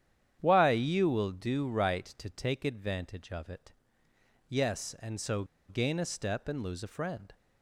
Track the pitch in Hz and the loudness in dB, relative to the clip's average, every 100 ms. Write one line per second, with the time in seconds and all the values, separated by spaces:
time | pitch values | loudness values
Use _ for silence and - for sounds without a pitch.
0 | _ _ _ _ 156 190 156 117 135 185 | _ _ _ _ 6 8 8 4 2 4
1 | 180 117 98 92 113 135 139 110 98 92 | 4 4 0 -2 -2 -2 0 2 2 2
2 | - - 101 - 127 135 147 113 101 92 | -4 -12 -12 -4 -4 -2 -4 -4 -4 -4
3 | 87 87 - 85 82 87 - _ _ _ | -4 -12 -8 -10 -8 -14 -16 _ _ _
4 | _ _ _ _ _ 127 127 95 - - | _ _ _ _ _ 0 0 -2 -8 -10
5 | 113 110 - 104 98 _ - 107 127 165 | -8 -6 -2 -2 -2 _ -10 -2 0 0
6 | 165 - 101 107 - 147 95 90 107 - | -4 -4 -4 -4 -4 -6 -4 -6 -8 -6
7 | 175 139 98 - _ _ | -6 -8 -14 -20 _ _